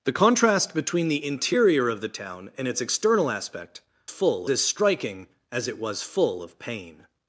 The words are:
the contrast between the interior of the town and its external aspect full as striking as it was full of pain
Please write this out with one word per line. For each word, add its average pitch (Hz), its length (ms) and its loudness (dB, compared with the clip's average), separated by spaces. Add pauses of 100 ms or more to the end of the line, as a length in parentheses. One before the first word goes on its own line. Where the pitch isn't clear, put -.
the 135 200 2
contrast 220 500 4
between 165 360 0
the 147 140 0
interior 143 640 4
of 110 140 -2
the 107 80 -6
town 92 480 -12
and 131 100 -4
its 123 140 -2
external 196 480 2
aspect 98 520 -8 (260)
full 113 440 0
as 123 120 2
striking 131 680 -2 (220)
as 120 160 -4
it 107 140 -6
was 107 220 -4
full 107 400 0
of 85 160 -16
pain 90 480 -12 (220)